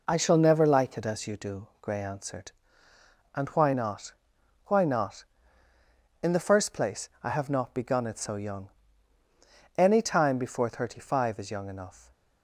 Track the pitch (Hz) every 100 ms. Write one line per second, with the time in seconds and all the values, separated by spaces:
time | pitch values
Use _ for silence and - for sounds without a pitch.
0 | - 160 - 165 160 156 156 135 131 -
1 | 107 107 - 104 101 98 110 _ - 104
2 | 98 98 - 92 - _ _ _ _ _
3 | _ _ _ - 139 - 151 131 110 98
4 | - _ _ _ _ _ _ 202 170 120
5 | 95 - _ _ _ _ _ _ _ _
6 | _ _ 170 175 - 208 - - 113 107
7 | - _ 123 135 135 139 123 127 120 127
8 | 117 107 - 104 104 98 95 _ _ _
9 | _ _ _ _ _ _ _ - 185 226
10 | - 180 147 131 123 - 117 - 120 -
11 | - 139 120 107 95 104 98 95 90 -
12 | - _ _ _